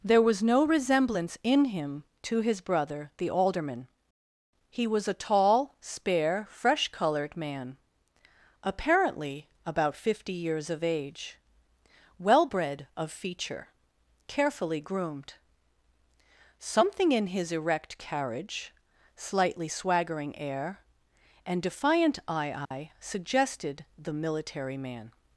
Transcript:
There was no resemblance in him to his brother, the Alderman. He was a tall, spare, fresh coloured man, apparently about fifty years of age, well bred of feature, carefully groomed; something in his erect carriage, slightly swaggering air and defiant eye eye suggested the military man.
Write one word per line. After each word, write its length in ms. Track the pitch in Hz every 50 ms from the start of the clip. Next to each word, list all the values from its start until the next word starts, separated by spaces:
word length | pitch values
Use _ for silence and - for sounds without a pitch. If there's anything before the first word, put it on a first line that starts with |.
| -
There 180 | 202 226 233
was 200 | 226 226 220 185
no 240 | 214 226 240 262 311
resemblance 720 | 302 320 311 254 254 269 269 262 240 220 180 170 175 - - -
in 220 | 233 262 285 285
him 400 | 254 202 175 143 143 143 147 - _ _ _ -
to 180 | - 233 226
his 180 | 214 233 220 185
brother, 520 | _ - 185 160 147 151 147 147 147 147 _
the 120 | - 180 160
Alderman. 580 | - 180 185 196 185 180 156 143 123 120 127 _ _ _ _ _ _ _ _ _ _ _ _ _ _ _ _
He 200 | _ - - 240
was 200 | 220 220 214 202
a 60 | 208 190
tall, 640 | _ - - 214 202 190 196 214 247 285 - _ _
spare, 680 | - - - - _ 202 180 165 151 156 180 208 214 -
fresh 380 | - - - 240 294 302 -
coloured 500 | - - - 185 156 151 147 147 151 -
man, 400 | 170 160 147 143 135 127 127 135 _ _ _ _ _ _ _ _ _ _ _ _ _ _ _ _ _ -
apparently 840 | 196 190 - - 294 330 381 381 285 - - 151 143 139 147 151 _ _ _ _
about 280 | 170 151 165 156 147 139
fifty 380 | - - 226 214 - - -
years 380 | 185 175 170 165 160 156 147 165
of 120 | 170 156
age, 560 | 170 165 165 156 139 143 165 - - - - _ _ _ _ _ _ _ _ _ _ _ _ _ _ _ _ -
well 280 | 175 196 233 302 339
bred 420 | 269 - 185 165 143 143 147 139 _ _
of 160 | - 160 156
feature, 580 | - - - 185 180 - - - 120 - - - _ _ _ _ _ _ _ _ _ _ _
carefully 520 | - - - 285 285 277 - - 160 165 -
groomed; 540 | - - 190 190 180 160 147 139 139 - - _ _ _ _ _ _ _ _ _ _ _ _ _ _ _ _ _ _ _ _ _ - _ _ _
something 520 | - - - 320 349 403 403 - 381 330
in 160 | 262 226 208
his 240 | 180 180 202 175 160
erect 460 | 170 160 156 165 160 156 - _ -
carriage, 720 | - - - 160 147 139 123 113 127 180 - - - - - _ _ _ _ _ _ _ _ _
slightly 520 | - - - - 190 185 180 - 190 165
swaggering 680 | - - - - 185 180 175 170 165 165 151 143 147 -
air 440 | - 151 143 135 135 139 175 196 - _ _ _ _ _ _ _ _ _ _ _ _ _
and 200 | - 180 180 160
defiant 560 | 185 - - - 285 320 339 339 311 - - _
eye 260 | - 165 156 147 147 120
eye 380 | - 143 _ 131 135 151 160 _ _
suggested 840 | - - - 202 170 - - 262 269 262 - - - 147 139 - 151 _ _
the 160 | - 151 170 151
military 640 | 151 160 160 156 156 156 - - 151 135 131 135
man. 340 | 135 135 127 123 117 107 110 _ _ _ _ _